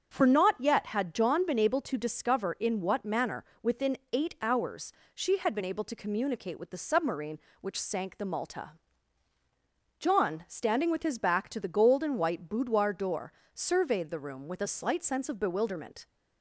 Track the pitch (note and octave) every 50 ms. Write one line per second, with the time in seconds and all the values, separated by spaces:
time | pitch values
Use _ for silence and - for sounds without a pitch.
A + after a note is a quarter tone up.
0 | _ _ - - C#4 B3+ C4 D4 F4 G#4+ - - B3 C#4+ D4 - - - - G#3
1 | F#3+ E3+ - - A3 A#3+ C#4+ E4+ F#4 F4+ C#4 A3+ G#3+ G#3+ B3 C#4 - - C4+ A3
2 | A3+ A#3+ - - - A#3+ B3+ B3+ G#3 F3 - _ - A3+ A#3 G#3 E3 F3+ A3+ B3+
3 | - G#3+ G#3 A3+ B3+ G#3+ C3+ A#2+ _ _ _ _ - A3+ A#3+ - C4+ C4+ C4+ -
4 | _ _ - C4+ D#4 E4+ - _ A3 A3 B3 B3 F#3 A#2+ F2 - - - _ _
5 | _ _ _ - - - F#4+ F#4 - E4 G#3+ G#3 F#3 F#3 F#3 F#3+ G3+ - A#3 -
6 | - A3 G#3 G#3+ B3+ C#4+ B3+ - - F3+ D#3 - - _ - F3 - - D4 E4+
7 | F4 B3+ E3+ C#3+ D3+ D3+ D#3 - _ _ _ _ - F#3+ - - - - - F#3
8 | F#3 F#3+ - - G3+ F#3+ E3 C#3 A#2+ - - D3 - D3+ D#3+ _ _ _ _ _
9 | _ _ _ _ _ _ _ _ _ _ _ _ _ _ _ _ _ _ _ _
10 | - F4 F#4+ G4+ B3 D3+ D#3 D#3+ E3+ _ - - - A3 G#3+ C4 E4 E4+ E4 D#4+
11 | - D#4+ B3+ A3 - F3+ E3+ F#3 - - - G#3+ F3 F3+ D#3+ G3+ G#3+ A#3+ C4 C#4
12 | D#4 D4+ C#4 G#3 E3 E3 F3 E3+ F3 D#3 G#3 A3+ C4 A#3+ A3 G#3 G3+ G#3 G3 -
13 | G3 F#3 E3+ - B2+ - _ _ _ _ _ - - - F4 F#4 F#4 C4+ A#3 F#3+
14 | E3 D3 E3 D#3 C3+ C#3+ C3+ C3 C#3 D3+ F3+ - G3+ - - - - G3 D4+ E4
15 | - - C4 C4+ C4 - C4 F#3+ G#3 F#3 E3+ G3 A3+ G#3 F#3+ D#3+ B2 - - -
16 | - _ _ _ _ _ _ _